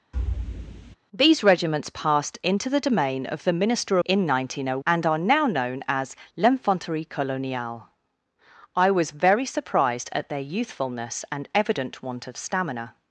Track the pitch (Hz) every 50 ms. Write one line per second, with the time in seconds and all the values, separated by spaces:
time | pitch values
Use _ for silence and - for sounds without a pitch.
0 | _ _ - 67 64 - - - - - - - - - - - - - - _
1 | _ _ - 185 269 320 320 - - 202 185 160 - 160 156 151 - - _ -
2 | - 156 147 147 143 - - - - 180 190 202 - 262 269 285 - 285 240 175
3 | 143 135 131 131 131 - - 147 - 185 175 170 196 220 240 220 - - 196 180
4 | 170 - 185 202 190 151 135 131 131 127 - 143 135 131 131 135 139 - 135 127
5 | 123 165 156 156 170 208 277 311 311 254 180 135 123 123 127 135 - - 139 135
6 | 135 - - - - - _ - 185 240 269 254 - 202 190 170 - - 160 156
7 | 160 _ - - 139 135 135 131 135 131 131 123 120 117 117 113 107 _ _ _
8 | _ _ _ _ _ _ _ _ _ _ - - - _ _ 185 180 196 196 180
9 | 165 - 151 147 185 185 202 233 269 - - 302 - - - 175 143 123 120 123
10 | - - - 151 147 _ 151 143 139 139 165 220 247 - - - 135 127 123 120
11 | 117 117 - - - _ 147 143 143 - - 202 208 - 214 143 127 123 - -
12 | - 131 123 123 - 127 123 - - - 196 185 180 156 127 117 117 117 _ _
13 | _ _